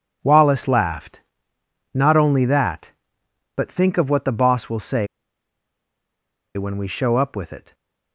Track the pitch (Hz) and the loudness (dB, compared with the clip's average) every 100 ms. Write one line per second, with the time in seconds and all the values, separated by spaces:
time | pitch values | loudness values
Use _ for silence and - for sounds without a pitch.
0 | _ _ 135 151 151 135 - 120 87 78 | _ _ 2 4 4 0 0 0 0 -6
1 | - - _ _ _ _ _ _ _ 131 | -14 -20 _ _ _ _ _ _ _ -2
2 | 143 156 151 139 123 143 104 80 - _ | 2 2 2 2 2 0 -2 -6 -18 _
3 | _ _ _ _ _ - 120 - 185 185 | _ _ _ _ _ -8 -6 0 0 0
4 | 139 143 135 110 127 127 - 113 - 123 | 0 0 -2 0 0 0 -4 -8 -4 -4
5 | 104 _ _ _ _ _ _ _ _ _ | -4 _ _ _ _ _ _ _ _ _
6 | _ _ _ _ _ 98 98 101 98 - | _ _ _ _ _ -8 -6 -6 -6 -4
7 | 127 120 135 107 85 - - _ _ _ | 0 0 -2 -6 -10 -14 -18 _ _ _
8 | _ | _